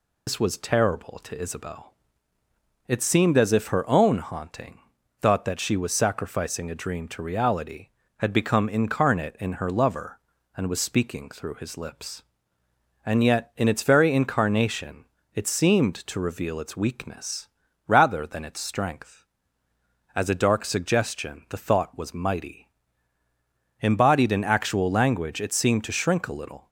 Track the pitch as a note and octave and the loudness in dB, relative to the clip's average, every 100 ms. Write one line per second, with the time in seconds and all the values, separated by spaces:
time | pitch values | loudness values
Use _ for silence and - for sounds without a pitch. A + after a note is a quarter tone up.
0 | _ _ - - G#2 - - A#2 A2 D#2 | _ _ -10 -2 -2 -2 -2 2 2 0
1 | - - - D2 F2 - - D2+ - _ | -10 -18 -14 -10 -10 -10 -12 -14 -18 _
2 | _ _ _ _ _ _ _ _ - B2 | _ _ _ _ _ _ _ _ -4 -2
3 | - E3+ F3+ C3+ G#2+ G#2+ - F#2+ - D3 | 2 4 6 6 6 4 2 -2 4 4
4 | A3 G#2 E2 D#2 D#2+ - D#2 - _ _ | 4 2 -4 -12 -12 -16 -18 -20 _ _
5 | _ _ A2 G2 - F2+ - G2+ F2 - | _ _ 2 2 0 -6 -2 -2 -2 0
6 | G#2+ - G2 - E2+ - E2+ E2 F#2+ F2 | 0 -2 -6 -4 -4 -6 -8 -8 -6 -6
7 | E2 - E2 F#2+ B2 F#2 D#2 D#2 - _ | -8 -10 -6 -2 0 0 -6 -14 -20 _
8 | _ _ G#2+ G#2 - A2 G#2 G#2+ A2 - | _ _ 0 0 2 0 2 -2 -2 2
9 | D3+ F#2+ D2+ - F#2+ F2+ F#2 F#2+ C3 F2 | 2 2 -4 -6 -8 -4 -2 2 0 0
10 | D#2+ - _ _ _ - F#2+ F2+ - A#2+ | -12 -18 _ _ _ -8 -4 -4 -2 -2
11 | A#2 - C#2 - E2 - - - E2 - | -2 -8 -14 -12 -12 -10 -12 -10 -12 -12
12 | - - _ _ _ _ _ _ _ _ | -16 -16 _ _ _ _ _ _ _ _
13 | - A2+ A#2+ A#2 - - A2+ G#2+ - C#3 | -2 2 4 2 -2 0 2 2 4 6
14 | D#3+ C3+ B2+ - G#2+ G#2+ A2+ - D2 D2 | 6 2 0 2 2 2 0 -2 -10 -18
15 | _ _ _ - - - E3 G3+ B2 - | _ _ _ -6 -4 2 4 4 2 -2
16 | - G2+ F2+ E2 E2 D#2+ D2+ - G#2+ - | -8 -4 -4 -4 -6 -6 -8 -2 -2 -4
17 | - - - - - _ _ _ - A2+ | -16 -14 -10 -10 -12 _ _ _ 4 4
18 | D3+ E2+ D2+ E2+ D2+ - - - F#2+ D2 | 6 0 -8 -10 -10 -10 -8 -4 -6 -8
19 | - _ _ _ _ _ _ _ _ _ | -18 _ _ _ _ _ _ _ _ _
20 | _ G2 F#2+ F#2 G2+ G#2+ - G#2 F2 A#2 | _ -4 -2 2 2 2 0 -4 2 0
21 | A2 - D#2+ C#2+ _ - - G2+ E2 - | 0 -8 -12 -14 _ -14 0 0 0 -8
22 | D#2+ F2 F#2+ F2+ D2 - _ _ _ _ | -10 -4 -2 -4 -8 -20 _ _ _ _
23 | _ _ _ _ _ _ _ _ A2 G#2 | _ _ _ _ _ _ _ _ 0 4
24 | B2+ D3 A#2 G2 G2 G#2+ - G#2 F#2 G2+ | 6 6 4 0 2 0 2 0 2 2
25 | C3 G2+ D#2+ D2+ G#2 - B2 A2+ G#2+ - | 2 0 -4 -6 -6 0 2 2 -2 -2
26 | - F#3 - D2 D2 - _ | 0 0 -2 -10 -10 -16 _